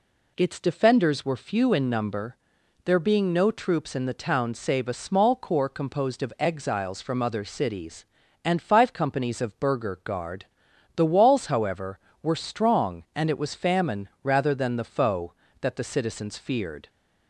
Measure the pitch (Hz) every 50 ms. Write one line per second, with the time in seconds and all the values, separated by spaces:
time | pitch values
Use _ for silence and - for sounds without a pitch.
0 | _ _ _ _ _ _ _ - 180 175 - - - 175 160 - - 220 247 240
1 | 175 160 143 131 - 135 131 - - - 196 226 254 254 208 147 135 123 120 113
2 | 107 104 101 101 104 123 - _ _ _ _ _ _ _ _ _ _ 180 180 180
3 | 156 214 214 208 196 185 170 170 190 220 220 - - - 175 156 156 - - 135
4 | 127 131 120 - - - 156 131 120 117 113 - - - 143 131 120 127 123 -
5 | - - 190 190 208 233 254 - - - 180 147 135 135 _ - 143 127 - 147
6 | 135 131 123 - 139 120 - - 147 170 165 147 - 143 113 101 98 92 95 -
7 | - - 127 127 123 117 107 107 101 - - - 147 120 107 95 82 80 - -
8 | - _ _ _ _ _ _ _ _ 170 175 170 - - 208 220 254 240 _ -
9 | 165 139 - 139 127 120 113 - 127 107 _ _ 143 139 139 120 113 101 92 _
10 | _ - 101 90 85 82 92 95 - _ _ _ _ _ _ _ _ _ _ -
11 | 165 160 165 190 220 254 285 262 - - 143 117 110 98 92 90 95 95 98 _
12 | _ _ _ _ - 156 165 - - - - - 214 233 233 170 117 92 87 85
13 | - _ _ - 156 160 147 - 147 143 - - - 175 180 190 185 147 107 101
14 | 98 - _ _ _ 135 135 139 135 151 143 127 131 123 120 117 110 - _ -
15 | 135 113 98 90 85 - _ _ _ _ _ _ - 131 - - 120 - - 147
16 | 117 113 - - 107 104 - - _ - 135 120 98 82 76 71 - _ _ _
17 | _ _ _ _ _